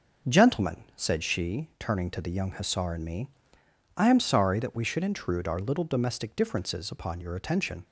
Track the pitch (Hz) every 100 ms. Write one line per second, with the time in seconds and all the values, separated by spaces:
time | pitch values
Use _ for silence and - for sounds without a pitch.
0 | _ _ 135 143 240 - 90 85 - -
1 | - 82 - - 85 110 160 _ - 98
2 | 90 - 87 90 95 - 98 98 90 85
3 | 80 85 139 _ _ _ _ _ _ -
4 | 220 254 - 117 95 98 127 117 117 165
5 | 107 202 - 87 85 87 104 165 165 127
6 | 120 - 113 - 220 - - 90 90 -
7 | 90 85 87 90 - 190 - 87 -